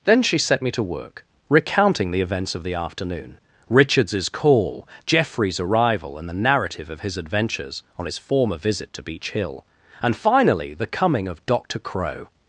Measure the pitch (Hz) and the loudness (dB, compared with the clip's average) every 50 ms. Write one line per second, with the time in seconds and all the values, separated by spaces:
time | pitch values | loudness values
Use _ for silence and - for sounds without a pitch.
0 | _ - 220 262 240 - - - - - 139 - 131 127 - - 107 87 82 67 | _ 6 6 6 6 2 2 0 2 2 2 2 2 -2 0 0 -2 -2 -4 -6
1 | 58 60 _ - _ _ _ _ _ _ 135 - - - - - 202 202 185 - | -8 -10 _ -20 _ _ _ _ _ _ 4 4 4 4 4 4 6 6 4 2
2 | 98 87 87 95 92 85 98 92 95 - - 92 80 90 87 85 85 82 - - | 0 0 0 0 0 0 -2 -4 -2 -4 -6 -6 -6 -4 -4 -4 -4 -6 -6 -8
3 | 98 90 90 78 65 64 64 - _ _ _ _ _ _ 113 131 143 139 - 139 | -6 -6 -6 -6 -8 -12 -18 -20 _ _ _ _ _ _ 0 0 0 2 0 0
4 | 113 - - 98 87 - - - - 151 139 117 92 73 62 - - - - - | 0 0 -2 -4 -4 -6 -8 0 2 4 4 4 2 -2 -6 -10 -16 -18 -20 -14
5 | _ - 160 160 160 - - - 107 95 87 - 90 87 107 113 120 120 113 95 | _ 0 0 0 0 0 -2 -2 0 0 0 -4 -2 0 2 2 2 2 0 -2
6 | 78 71 69 76 82 85 85 95 110 131 139 131 101 85 - - 78 76 80 78 | -4 -10 -10 -10 -8 -6 -4 0 2 2 2 2 0 -4 -6 -10 -10 -10 -10 -6
7 | - 101 85 92 82 80 104 104 110 110 - - 71 67 65 - _ _ _ - | -6 -6 -4 -6 -6 -2 0 0 0 0 -2 -6 -8 -10 -12 -14 _ _ _ -8
8 | 87 78 - - - - 135 139 127 107 87 80 - 107 104 - - - - - | -8 -8 -8 -10 -4 0 2 2 2 2 0 0 0 -2 -2 -2 -6 -10 -12 -12
9 | - - 80 - - - - 107 95 80 67 - _ _ _ _ _ _ - - | -10 -10 -10 -8 -10 -6 -4 -4 -4 -4 -6 -12 _ _ _ _ _ _ -8 -2
10 | - 120 113 - - 220 247 269 254 170 107 82 73 71 76 82 110 - - - | 0 0 0 2 2 4 4 6 6 6 4 2 0 -6 -4 -6 -4 -4 -2 0
11 | 190 180 147 110 95 92 85 - _ - 123 117 - _ - - _ - - 95 | 2 2 2 2 0 -4 -6 -6 _ 0 0 0 0 _ -10 -8 _ -6 -4 -2
12 | 87 78 65 62 - - _ _ _ | -2 -2 -4 -6 -12 -16 _ _ _